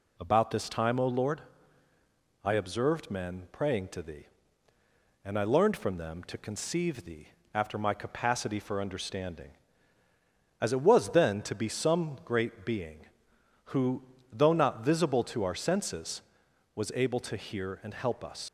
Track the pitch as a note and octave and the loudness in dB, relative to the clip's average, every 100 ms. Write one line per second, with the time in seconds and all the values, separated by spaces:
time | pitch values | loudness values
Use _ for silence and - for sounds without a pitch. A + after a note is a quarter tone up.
0 | _ _ F2+ G#2+ A2+ A2 - - A2+ B2 | _ _ 4 4 4 -2 -2 0 2 2
1 | C3 B2+ C3 D3+ - - _ _ _ _ | 2 2 0 -2 -10 -20 _ _ _ _
2 | _ _ _ _ G2 G#2+ F#2 G#2+ C3+ D#3+ | _ _ _ _ 0 0 0 0 2 0
3 | - F#2+ F2+ F#2 F#2 - D3 A2+ F#2 F#2+ | -4 -4 -4 -8 -12 -2 0 0 -2 -8
4 | D#2+ D2 - _ _ _ _ _ _ _ | -10 -14 -18 _ _ _ _ _ _ _
5 | _ _ G2 G#2 G#2 D3 G#3+ G3+ G#2+ F2+ | _ _ -4 -2 4 4 4 2 -4 -4
6 | D#2+ E2+ - - - G#2 - E3+ F3 B2 | -8 -10 -12 -12 -10 -8 -4 -2 -2 -4
7 | E2+ D#2 D#2 _ _ G#2+ G#2 G#2+ G#2+ G2+ | -12 -14 -18 _ _ -4 -2 -2 -2 -2
8 | - - A#2+ A#2+ A2+ G#2 - G2+ G2 F2 | -6 -2 0 0 -2 -6 -4 -4 -4 -6
9 | - F#2+ F#2 D#2 C#2 - _ _ _ _ | -8 -6 -6 -8 -16 -20 _ _ _ _
10 | _ _ _ _ _ _ A#2 C3 D#3 A#3 | _ _ _ _ _ _ -2 4 6 6
11 | A#2 E3 C#3 G2+ - A2 A2 - D#3 E3+ | 6 4 4 2 -4 -4 -4 0 2 2
12 | D#3 C3+ - A#2+ A2+ - G2 G#2+ D#2+ D#2 | 0 -8 -2 0 0 -4 -4 -4 -4 -14
13 | - _ _ _ _ _ - C#3 B2+ B2+ | -20 _ _ _ _ _ -4 0 0 -2
14 | - - _ A2 D3 E3 C3+ A2+ A#2+ D#3+ | -8 -20 _ 4 6 6 4 2 2 4
15 | E3 C3 A2+ A#2+ F#2 F2+ - F#3+ - E2 | 4 4 2 0 -2 0 0 0 -2 -6
16 | D#2+ - _ _ _ _ _ - G#2 B2+ | -8 -10 _ _ _ _ _ -6 -4 0
17 | B2+ B2 - A2 - G2+ F#2+ F#2 G#2+ - | 0 0 -4 -10 -6 -6 -6 -8 -10 -4
18 | B2 - D#2+ - - | -4 -4 -10 -12 -12